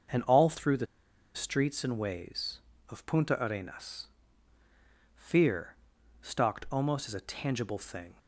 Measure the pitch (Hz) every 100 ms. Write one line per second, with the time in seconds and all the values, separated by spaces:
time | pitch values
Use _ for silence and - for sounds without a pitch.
0 | - 123 - 131 160 - 147 135 120 _
1 | _ _ _ - - 143 143 - 127 113
2 | 104 87 - - - - - - - 113
3 | - 160 156 131 117 104 87 - - -
4 | - _ _ _ _ _ _ _ - _
5 | _ _ - 170 156 90 - - - _
6 | - - - - 117 - - 135 143 143
7 | - 101 - - 139 120 104 104 - 90
8 | 87 -